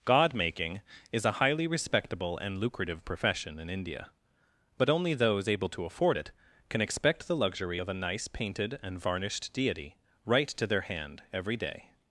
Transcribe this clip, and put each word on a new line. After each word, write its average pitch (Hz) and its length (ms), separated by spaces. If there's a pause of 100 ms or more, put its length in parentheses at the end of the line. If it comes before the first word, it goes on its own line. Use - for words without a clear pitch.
God 143 280
making 87 480 (300)
is 113 140
a 107 80
highly 151 340
respectable 101 720
and 98 180
lucrative 92 480
profession 82 540
in 82 100
India, 87 400 (680)
but 131 120
only 165 240
those 110 340
able 98 220
to 90 160
afford 165 320
it - 160 (380)
can 113 120
expect - 460
the 175 100
luxury 92 440
of 92 100
a 95 60
nice 92 340
painted 110 540
and 92 160
varnished 92 540
deity 85 440 (300)
right 135 220
to - 180
their 101 160
hand 78 400 (100)
every 95 240
day. - 360 (180)